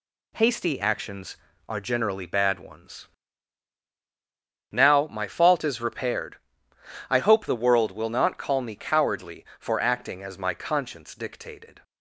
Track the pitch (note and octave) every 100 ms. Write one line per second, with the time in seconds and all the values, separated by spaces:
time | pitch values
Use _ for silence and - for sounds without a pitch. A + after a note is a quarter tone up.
0 | _ _ _ - A#3 A#3 F3 A#2 G#2 G#2+
1 | - G2 F#2 - _ _ - G#2+ G2 A#2+
2 | A2 G2 F2+ G2 G2 F#2 E2+ D#2+ E2+ -
3 | - _ _ _ _ _ _ _ _ _
4 | _ _ _ _ _ _ _ A2 C#3 C#3+
5 | D3+ A2 G#2 - E3+ F3+ D3+ A2+ A#2 -
6 | B2+ G#2+ D#2+ - _ _ _ _ - -
7 | - C3 E3 A3 - A#2+ B2 A#2+ A2 G2
8 | A2+ A#2 E3+ - - C3+ A#2+ G#2 - D#3
9 | C3 G#2 F2 D#2+ - - - A2 A#2 B2
10 | - F#2 G2 F#2+ F#2 F2 - D3+ B2+ E2
11 | D#2 - A2+ - F#2+ D2+ - - _ _